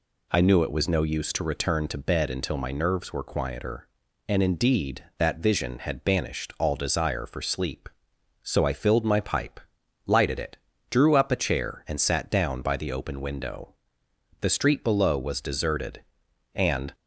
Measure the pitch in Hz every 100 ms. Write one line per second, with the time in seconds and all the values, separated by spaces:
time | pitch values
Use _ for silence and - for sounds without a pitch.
0 | _ _ _ 85 92 95 65 76 80 80
1 | 78 78 - - 80 73 - 80 78 71
2 | 69 85 71 65 - 69 64 69 85 92
3 | - 71 - 73 65 62 64 58 _ _
4 | _ _ - 101 95 85 123 117 69 65
5 | - _ 82 80 87 104 64 64 - 65
6 | - 95 62 - - - 78 71 71 82
7 | 80 60 57 - - - 87 - - _
8 | _ _ _ _ - - 73 73 104 113
9 | 110 104 - 64 58 - - _ _ _
10 | - 110 92 65 55 - _ _ _ 120
11 | 151 147 - 127 - 73 57 - - 73
12 | - 80 - 101 80 64 64 71 76 65
13 | - 69 69 69 65 50 - _ _ _
14 | _ _ _ _ 98 - 143 147 120 101
15 | 92 71 69 69 76 69 82 76 57 -
16 | _ _ _ _ _ - 90 67 69 -